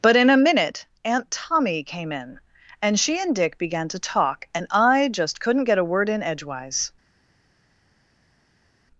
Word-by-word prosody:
But 230 +2 +7
in 245 +1 +7
a 270 - +7
minute 315 +3 +3 0.2
Aunt 245 +2 -1
Tommy 255 - -1
came 165 +1 -9
in 130 -3 -10 0.4
and 210 0 +2
she 310 - +2
and 355 -7 -1
Dick 170 -5 -1
began 170 -1 -4
to 185 - -7
talk, 135 -6 -1
and 170 +1 -4
I 255 +7 +5
just 170 -9 -3
couldn't 255 +3 0
get 215 -4 +3
a 185 - +3
word 190 +4 0
in 215 -1 -2
edgewise. 135 -5 -5
205 Hz, 160 wpm, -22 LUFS, 160-255 Hz, 0.4 s, But